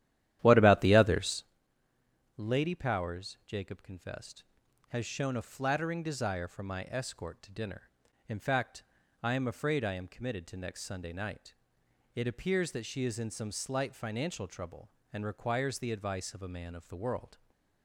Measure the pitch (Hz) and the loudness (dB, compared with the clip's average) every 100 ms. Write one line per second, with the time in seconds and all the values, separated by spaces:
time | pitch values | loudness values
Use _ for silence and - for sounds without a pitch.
0 | _ _ _ _ 120 117 104 98 95 107 | _ _ _ _ 8 12 12 10 10 10
1 | 104 87 - - - _ _ _ _ _ | 8 4 0 -6 -10 _ _ _ _ _
2 | _ _ _ - 107 127 156 180 135 101 | _ _ _ -10 -2 0 0 -2 0 0
3 | 87 87 95 - - 104 92 95 - 92 | -2 -6 -10 -18 -8 -6 -6 -12 -12 -12
4 | - - - - - _ _ _ _ 120 | -10 -12 -14 -20 -20 _ _ _ _ -6
5 | 113 - 139 123 - - 135 151 165 170 | -6 -4 -2 -2 -6 -4 0 0 -2 -4
6 | 160 135 110 92 87 - 98 95 92 123 | -4 -2 -2 -2 -4 -8 -6 -6 -4 -6
7 | 127 - 85 95 - 98 107 87 - _ | -6 -8 -10 -10 -14 -8 -8 -8 -16 _
8 | _ _ - 107 - 131 117 - _ _ | _ _ -8 -6 0 -2 -2 -14 _ _
9 | _ _ 117 131 127 - 147 151 107 92 | _ _ -2 0 -2 -2 -2 0 0 -2
10 | 90 - 123 107 85 92 92 - - 95 | -8 -8 -6 -6 -8 -8 -8 -8 -10 -8
11 | 85 90 104 - - _ _ _ _ _ | -8 -6 -6 -8 -18 _ _ _ _ _
12 | _ - 120 - 185 190 170 123 110 135 | _ -4 -4 -2 0 0 0 -4 -6 -2
13 | 127 104 113 - 107 - - 131 135 - | -2 -2 -6 -4 -6 -6 -4 -2 -2 -4
14 | 113 110 165 - 95 - 87 78 - _ | -6 -4 -4 -4 -8 -8 -10 -10 -20 _
15 | _ 104 104 - 120 120 135 - 120 107 | _ -6 -6 -4 -2 0 -2 -4 -4 -4
16 | 101 95 - 92 92 90 85 85 - 90 | -2 -4 -6 -10 -10 -8 -8 -12 -12 -6
17 | 120 104 - - _ _ _ _ | -4 -4 -8 -20 _ _ _ _